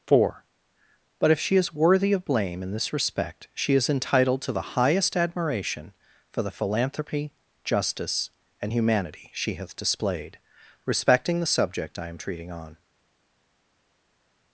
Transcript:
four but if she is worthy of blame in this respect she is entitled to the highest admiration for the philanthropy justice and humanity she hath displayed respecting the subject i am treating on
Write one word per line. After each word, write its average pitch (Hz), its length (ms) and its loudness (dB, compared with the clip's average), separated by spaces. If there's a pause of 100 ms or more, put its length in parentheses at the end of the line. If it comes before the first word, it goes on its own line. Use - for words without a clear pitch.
four 117 380 4 (720)
but 156 120 4
if 156 80 4
she - 160 0
is 185 180 2
worthy 180 400 4
of 185 140 -2
blame 92 380 0
in 92 80 -4
this 110 220 -4
respect - 600 -4
she - 200 0
is 135 160 2
entitled 131 540 2
to - 80 -4
the 98 240 -6
highest 151 420 2
admiration 151 760 -4 (380)
for - 100 -2
the 101 100 -2
philanthropy 123 840 -2 (300)
justice - 640 -2 (320)
and 101 120 -4
humanity 110 600 0
she - 220 -6
hath 87 220 -10
displayed 90 640 -4 (480)
respecting 135 540 2
the 170 60 -2
subject 92 540 -2
i 85 100 -8
am 85 80 -10
treating 85 340 -8
on 80 260 -10 (1800)